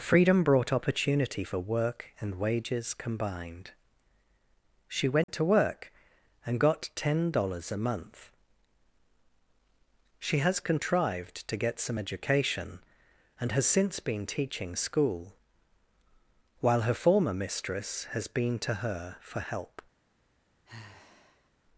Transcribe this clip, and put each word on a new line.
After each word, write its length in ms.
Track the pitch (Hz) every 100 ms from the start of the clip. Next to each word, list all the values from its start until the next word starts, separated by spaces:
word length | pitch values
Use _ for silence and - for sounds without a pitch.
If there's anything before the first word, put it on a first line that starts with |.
Freedom 420 | - 175 180 185
brought 300 | 151 135 120
opportunity 680 | 127 - - - 143 127 -
for 180 | 92 92
work 540 | 95 113 117 - - -
and 180 | 104 92
wages 540 | 107 117 113 120 113
combined. 800 | - - 110 104 90 85 87 92 _ _ _ _ _ _ _ _ _ _ _ _
She 220 | - 135
went 240 | 143 165
to 100 | -
work, 480 | 160 208 104 - - - _ _ _ _
and 120 | - 120
got 320 | 147 - -
ten 360 | - 147 156 170
dollars 380 | 143 98 90 -
a 80 | 101
month. 540 | 117 101 - - - _ _ _ _ _ _ _ _ _ _ _ _ _ _ _ _ _ _ _
She 200 | - 147
has 240 | 156 190
contrived 840 | - 160 - 180 143 90 90 - -
to 80 | 104
get 240 | 113 -
some 180 | - 113
education, 840 | 98 92 - 139 131 - 87 92 _ _ _ _ _ _
and 120 | 123
has 120 | 117
since 340 | - 190 196 -
been 280 | - 107 101
teaching 480 | - 135 - 90
school. 580 | 90 - 156 139 87 90 - _ _ _ _ _ _ _ _ _ _ _ _
While 220 | 123 120
her 120 | 113
former 400 | 117 170 202 143
mistress 720 | 95 95 - - 95 - - -
has 160 | 117 -
been 320 | - 120 120
to 140 | -
her 420 | 104 117 90 87 90
for 180 | - -
help. 420 | - 104 90 - - _ _ _ _ _ _ _ _ 113 104 92 - - _ _ _ _ _